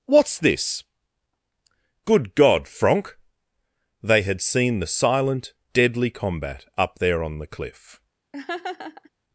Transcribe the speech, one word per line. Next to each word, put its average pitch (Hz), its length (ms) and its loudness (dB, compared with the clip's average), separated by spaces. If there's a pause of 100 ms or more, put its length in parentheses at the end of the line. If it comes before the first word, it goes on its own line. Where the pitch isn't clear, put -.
"What's 285 320 4
this? - 460 -2 (1200)
Good 175 300 2
God, 101 320 4
Franck!" 143 500 0 (840)
They 107 220 4
had 95 180 -4
seen 123 380 -2
the 82 80 -4
silent, 135 680 -2 (200)
deadly 120 380 0
combat 71 540 -8 (120)
up 92 220 -2
there 87 240 0
on 78 160 -8
the 76 80 -12
cliff. - 540 -14 (1300)